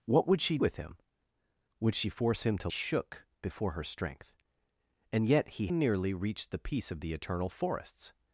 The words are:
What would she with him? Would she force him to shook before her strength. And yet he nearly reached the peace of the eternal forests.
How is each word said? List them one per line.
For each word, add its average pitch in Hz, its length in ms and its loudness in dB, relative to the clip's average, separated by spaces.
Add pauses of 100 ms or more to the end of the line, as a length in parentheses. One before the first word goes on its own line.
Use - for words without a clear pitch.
What 123 220 4
would 180 140 6
she 160 160 0
with - 200 2
him? 78 220 -10 (800)
Would 113 160 4
she 104 140 0
force 113 340 0
him 107 160 2
to - 100 -4
shook - 580 -4 (160)
before 98 320 -2
her 78 100 -6
strength. - 500 -8 (760)
And 113 140 2
yet 139 240 4
he 107 200 -2
nearly 107 440 2
reached 98 380 -4
the 92 80 -4
peace - 320 -4
of 80 100 -6
the 80 120 -4
eternal 90 360 -2
forests. - 640 -6 (200)